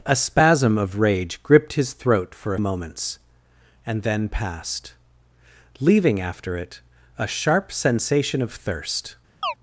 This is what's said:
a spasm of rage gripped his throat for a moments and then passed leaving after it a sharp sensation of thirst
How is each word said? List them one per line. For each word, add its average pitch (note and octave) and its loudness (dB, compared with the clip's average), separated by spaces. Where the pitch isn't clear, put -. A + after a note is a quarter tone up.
a C#3 2
spasm C3+ 2
of G2 -4
rage G2 0
gripped D3+ 6
his C3+ -4
throat G#2 0
for G2+ -6
a G2 -4
moments F#2 -6
and A2 -4
then G#2+ -2
passed - -6
leaving D#3+ 2
after F2+ -6
it - -12
a G#2+ -4
sharp E3+ -2
sensation C#3 0
of A#2 -4
thirst - -8